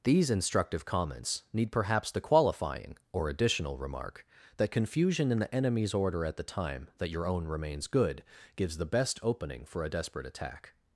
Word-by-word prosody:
These 150 +2 +6
instructive 95 -5 +1
comments 70 -9 -2
need 110 0 +1
perhaps 110 -1 +2
the - - -3
qualifying, 160 +1 +3
or 75 - -1
additional, 75 - +1
remark 70 -1 -8 0.3
that 105 - +2
confusion 155 - +3
in 115 - +3
the 105 +1 -1
enemy's 120 -5 +2
order 95 -5 +1
at 80 - -4
the - - -5
time - - -5
that 90 - -3
your 85 +1 -3
own 90 -2 -1
remains 75 -2 -5
good - - +2 0.3
gives 85 -5 -2
the 85 - -2
best 120 +10 +1
opening 115 - -3
for - - -6
a - - -4
desperate - - -4
attack. - - -10
100 Hz, 175 wpm, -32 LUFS, 80-115 Hz, 0.3 s, These